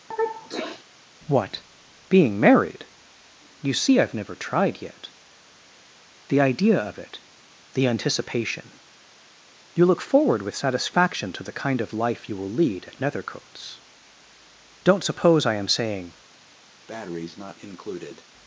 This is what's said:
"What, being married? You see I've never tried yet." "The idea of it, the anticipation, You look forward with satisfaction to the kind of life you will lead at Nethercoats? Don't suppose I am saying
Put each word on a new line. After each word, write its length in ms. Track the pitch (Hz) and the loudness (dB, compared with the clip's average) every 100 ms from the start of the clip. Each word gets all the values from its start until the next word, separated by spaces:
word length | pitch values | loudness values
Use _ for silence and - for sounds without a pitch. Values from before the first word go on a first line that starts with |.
| - 440 440 440 - - - - - - - - - | -10 -4 -4 -4 -12 -10 -10 -12 -20 -20 -20 -18 0
"What, 340 | 135 95 - - - - - - | 0 0 -10 -16 -20 -20 -20 4
being 320 | 190 131 101 | 6 6 6
married? 460 | 165 247 87 - - - - - - - - - | 6 6 4 -6 -20 -20 -20 -20 -20 -20 -20 -6
You 120 | 139 | -4
see 280 | 123 - 254 | 0 4 4
I've 140 | 117 | 2
never 200 | 110 98 | -2 -8
tried 480 | 87 - 143 185 104 | -10 -2 0 0 -2
yet." 280 | 90 - - - - - _ - - - - - - - - | -14 -16 -20 -20 -20 -20 _ -20 -20 -20 -20 -20 -20 -20 -2
"The 140 | 139 | 2
idea 360 | 135 123 214 160 | 2 2 2 2
of 220 | 104 90 | 0 -8
it, 220 | - - - - - - - | -16 -18 -20 -20 -20 -20 -8
the 120 | - 131 | 0 2
anticipation, 880 | 117 147 - - 123 110 - - - - - - - - - - - - - | 2 0 -4 -4 -6 -6 -8 -12 -20 -20 -20 -20 -20 -20 -20 -20 -20 -8 2
You 100 | 180 | 4
look 140 | 175 | 4
forward 420 | - 277 294 113 | 4 4 4 2
with 160 | 101 - | -2 -2
satisfaction 760 | 135 123 - 175 180 - 98 | -2 -2 0 2 2 0 -8
to 100 | - | -8
the 100 | 98 | -12
kind 260 | - 139 127 | -6 -2 -2
of 120 | 107 | -2
life 360 | 107 117 113 - | -2 -2 -2 -6
you 100 | 101 | -6
will 140 | 98 | -4
lead 360 | 117 156 92 - | 0 0 0 -10
at 120 | - | -6
Nethercoats? 840 | 135 98 - - - - - - - - - - - - - - _ - | -4 -4 -10 -14 -18 -20 -18 -18 -20 -20 -20 -20 -20 -20 -20 -20 _ -2
Don't 200 | 175 196 | 2 2
suppose 420 | - - 175 160 | 0 2 4 4
I 80 | 127 | 2
am 160 | 107 98 | -2 -2
saying 460 | - 113 98 87 - - - - - - - - 113 98 85 82 101 98 87 104 92 107 90 80 - - - | -2 -2 -6 -10 -18 -20 -20 -20 -20 -20 -20 -16 -14 -10 -8 -10 -12 -18 -16 -18 -14 -12 -12 -12 -18 -20 -20